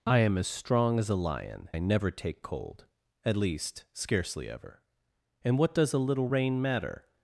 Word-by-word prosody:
I 125 +1 +6
am 105 -4 +4
as 90 - -1
strong 120 -2 +2
as 110 -1 0
a 105 - +3
lion, 85 -7 -5
I 80 - -5
never 95 +1 +2
take - - -7
cold - - -9 0.4
at 110 -2 +2
least, 95 -7 -2
scarcely - - -2
ever. - - -14 0.6
And 125 +2 +3
what 165 +1 +3
does 155 -6 +4
a 140 - +3
little 130 -1 +1
rain 130 0 +2
matter?" 130 -3 -2
115 Hz, 180 wpm, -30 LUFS, 100-130 Hz, 0.6 s, I